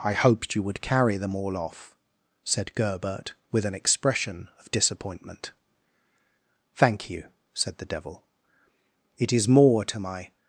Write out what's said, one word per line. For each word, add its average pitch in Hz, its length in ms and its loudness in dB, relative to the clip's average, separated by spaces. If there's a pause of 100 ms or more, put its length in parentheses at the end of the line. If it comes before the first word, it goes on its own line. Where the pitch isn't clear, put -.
"I 104 100 0
hoped - 420 2
you 104 80 0
would 98 180 -6
carry 123 360 2
them 98 180 -4
all 98 200 -4
off," - 400 -10 (480)
said - 300 -4
Gerbert, 98 600 -4 (180)
with 107 140 2
an 95 100 -4
expression - 760 -2 (100)
of - 120 -14
disappointment. 92 800 -4 (1200)
"Thank 113 360 2
you," 85 180 -10 (240)
said - 260 -6
the 90 120 -12
Devil. 78 340 -10 (920)
"It 123 160 0
is 110 120 2
more 127 380 8
to - 160 -6
my 92 300 -10 (200)